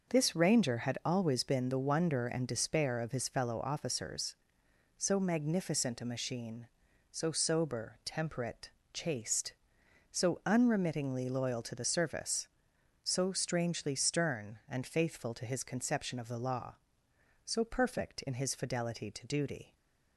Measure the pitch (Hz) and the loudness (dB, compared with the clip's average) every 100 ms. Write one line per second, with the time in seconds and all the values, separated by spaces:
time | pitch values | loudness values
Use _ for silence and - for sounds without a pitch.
0 | _ 247 - 160 170 233 170 117 131 127 | _ 4 4 4 6 8 6 2 -2 -2
1 | - 185 170 127 - 131 127 131 135 147 | 0 2 4 2 2 0 2 0 2 2
2 | 175 135 120 - 127 120 - 160 143 120 | 2 2 0 -2 -2 -2 0 2 2 0
3 | 117 131 - 139 120 113 135 147 127 - | -2 -4 -2 -2 0 -2 -4 -4 -4 -4
4 | - - - - _ _ _ _ _ _ | -4 -6 -8 -8 _ _ _ _ _ _
5 | - 196 190 165 147 180 - 151 131 117 | 0 2 2 0 0 0 0 -2 -2 -4
6 | 120 117 - 127 113 113 117 _ _ _ | -6 -6 -6 -6 -8 -10 -14 _ _ _
7 | _ - 165 151 - 160 160 120 110 - | _ -4 -2 0 2 2 2 -2 -6 -12
8 | - - 160 - 117 - - _ _ - | -8 -4 -4 -4 -6 -6 -18 _ _ -6
9 | 175 131 104 - - - _ _ _ - | -4 -4 -2 -2 -2 -14 _ _ _ -20
10 | _ - 180 - - 226 247 214 175 151 | _ 2 2 2 4 6 6 4 2 0
11 | 139 127 127 131 131 120 - 120 117 - | 0 -2 0 0 0 0 -4 -4 0 2
12 | 165 - - - - _ _ _ _ _ | 0 -2 -4 -4 -4 _ _ _ _ _
13 | - - 185 185 - 175 175 160 151 135 | -2 2 2 0 0 2 2 0 -2 0
14 | - - 165 117 104 117 - 127 123 160 | 2 2 2 0 -8 -14 -6 -6 0 2
15 | 165 - 120 117 113 131 - 123 - 147 | 2 0 -6 -6 -4 -4 -4 -6 -2 -2
16 | - 123 113 120 127 127 - - _ _ | -2 -6 -6 -4 -2 -2 -6 -16 _ _
17 | _ _ _ _ - - 226 - 247 - | _ _ _ _ -4 -2 0 2 2 0
18 | - - - 120 135 - 127 127 117 113 | -6 -6 -6 -2 -4 -2 -2 -2 -2 -4
19 | 107 - 117 147 139 82 - _ _ _ | -8 -10 -4 -2 -2 -6 -12 _ _ _
20 | _ | _